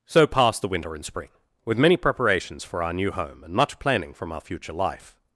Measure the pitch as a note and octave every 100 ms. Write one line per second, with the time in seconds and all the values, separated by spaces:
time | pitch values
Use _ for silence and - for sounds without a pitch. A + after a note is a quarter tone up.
0 | _ E3+ D3 C3 A#2+ - G2 F2+ D#2+ D#2
1 | D#2 F2+ E2 _ _ _ - A2+ D#3 F3+
2 | D3 B2+ A#2 F#2 - D2 - F2 E2+ F2
3 | G2 F2 D2+ C2+ D#2 F#2+ C#3+ - C#3+ A#2+
4 | D2 C#2+ E2+ D#2+ - E2+ - D#2+ F#2 C2+
5 | - _ _